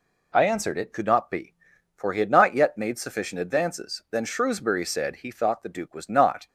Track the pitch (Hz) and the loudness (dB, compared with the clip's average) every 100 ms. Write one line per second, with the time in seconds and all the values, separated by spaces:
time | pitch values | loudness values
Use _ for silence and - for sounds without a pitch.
0 | _ _ _ - 180 220 104 80 - - | _ _ _ 2 2 0 -2 -4 -6 -4
1 | 104 117 - 82 - _ _ _ _ _ | 2 2 2 -8 -8 _ _ _ _ _
2 | 101 98 104 151 - 123 147 - 107 123 | -4 -2 4 6 6 4 2 2 -6 -6
3 | - 110 95 90 90 143 170 - - - | -6 -6 -6 -6 -2 0 -2 -6 -12 -12
4 | _ 113 113 - 262 214 113 92 85 87 | _ -6 -4 -2 -2 0 0 -2 -2 -4
5 | 71 - 123 - 110 117 - 87 82 78 | -4 -6 -14 -2 -2 0 -6 -10 -10 -12
6 | - 123 113 - - | 0 2 2 0 -16